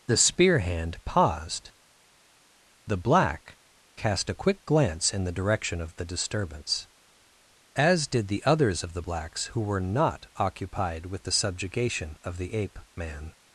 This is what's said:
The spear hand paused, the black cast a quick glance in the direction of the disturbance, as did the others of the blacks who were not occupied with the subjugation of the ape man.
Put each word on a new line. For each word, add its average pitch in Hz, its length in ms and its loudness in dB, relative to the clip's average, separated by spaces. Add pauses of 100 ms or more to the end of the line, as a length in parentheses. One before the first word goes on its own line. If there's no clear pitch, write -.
The 117 100 6
spear 175 420 6
hand 85 460 -2
paused, 82 640 0 (1160)
the 101 120 0
black 120 600 2 (380)
cast 104 340 -2
a 92 40 -4
quick - 320 0
glance 117 480 2
in 98 100 0
the 90 80 -2
direction 95 480 0
of 80 160 -8
the 87 100 -6
disturbance, 85 840 -6 (880)
as 160 320 2
did 113 200 0
the 101 160 -2
others 135 400 4
of 87 100 -10
the 87 80 -4
blacks 82 480 -6
who 117 140 -4
were 104 200 0
not 104 460 0 (100)
occupied 92 680 -2
with 92 180 -8
the - 80 -4
subjugation 95 920 -2
of 90 160 -8
the 92 160 -6
ape 107 260 -4 (160)
man. 80 400 -10 (180)